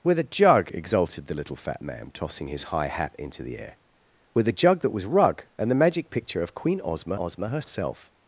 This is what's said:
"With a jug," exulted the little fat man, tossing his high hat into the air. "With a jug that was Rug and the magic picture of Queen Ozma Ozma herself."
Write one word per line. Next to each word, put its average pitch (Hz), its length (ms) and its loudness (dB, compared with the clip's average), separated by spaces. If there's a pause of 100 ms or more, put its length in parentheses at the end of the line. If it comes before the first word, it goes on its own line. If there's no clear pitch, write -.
"With 175 140 4
a 160 60 0
jug," 143 480 6
exulted 82 580 0
the 80 80 -6
little 71 220 -6
fat - 260 -8
man, 62 300 -10
tossing 80 340 -6
his 71 180 -4
high 76 220 -2
hat 78 320 -6
into 71 240 -10
the 62 160 -8
air. 107 180 -14 (560)
"With 113 140 2
a 113 60 2
jug 175 280 4
that 113 100 0
was 101 140 -4
Rug 135 400 2 (120)
and 113 140 0
the 127 40 4
magic 165 340 2
picture - 320 -4
of 85 140 -4
Queen 185 300 -2
Ozma 82 340 -4
Ozma 90 320 -4
herself." 110 640 -6 (160)